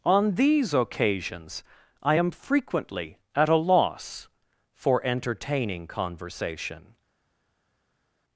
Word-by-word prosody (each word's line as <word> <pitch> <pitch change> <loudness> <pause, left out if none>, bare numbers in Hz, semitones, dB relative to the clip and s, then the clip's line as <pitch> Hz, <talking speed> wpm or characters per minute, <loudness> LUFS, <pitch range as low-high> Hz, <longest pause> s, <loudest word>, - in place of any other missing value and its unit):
'On 200 +1 +4
these 280 - +3
occasions 95 - -1 0.4
I 150 +2 +3
am 175 +2 +3
frequently 285 +10 -3 0.2
at 155 +1 +4
a 160 - +7
loss 175 +2 +1 0.4
for 130 -2 +1
entertaining 125 - -3
conversation. 85 -2 -7
140 Hz, 85 wpm, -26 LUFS, -, 0.4 s, a